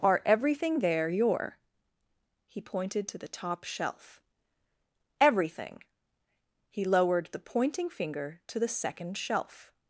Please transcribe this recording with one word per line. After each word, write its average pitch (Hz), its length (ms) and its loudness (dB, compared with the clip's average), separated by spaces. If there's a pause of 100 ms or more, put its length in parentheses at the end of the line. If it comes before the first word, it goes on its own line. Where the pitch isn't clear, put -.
"Are 190 240 4
everything 294 540 2
there 160 300 2
your?" 202 480 0 (880)
He - 160 -12
pointed 196 460 -4
to - 100 -12
the - 100 -12
top 175 360 -8
shelf. - 580 -8 (1000)
"Everything!" 196 640 2 (880)
He 202 140 -6
lowered 180 480 2
the 190 80 -10
pointing 285 480 -2
finger 151 600 -8
to 226 120 -4
the 233 80 0
second 175 480 -6
shelf. - 560 -4 (180)